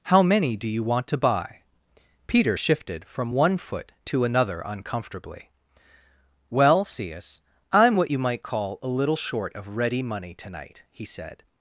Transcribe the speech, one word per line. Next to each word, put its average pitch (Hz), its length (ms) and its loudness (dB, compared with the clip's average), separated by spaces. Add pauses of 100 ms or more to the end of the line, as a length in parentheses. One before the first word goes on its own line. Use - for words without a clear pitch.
How 190 180 6
many 175 340 2
do 113 100 -6
you 110 140 -2
want 120 260 0
to 147 100 -2
buy?" 113 420 0 (640)
Peter 156 320 2
shifted 87 500 -2
from 117 280 -6
one 156 260 2
foot - 360 -8 (120)
to 127 200 0
another 120 380 0
uncomfortably. 101 880 -10 (1000)
"Well, 143 340 4
cius, - 560 -4 (320)
I'm 220 220 6
what 180 160 2
you 139 80 2
might 123 240 -2
call 104 400 -4
a 131 40 -6
little 139 300 0
short 104 380 -4
of 101 200 -10
ready 120 280 -2
money 98 320 -6
tonight," 85 560 -16
he - 140 -12
said. - 380 -12 (180)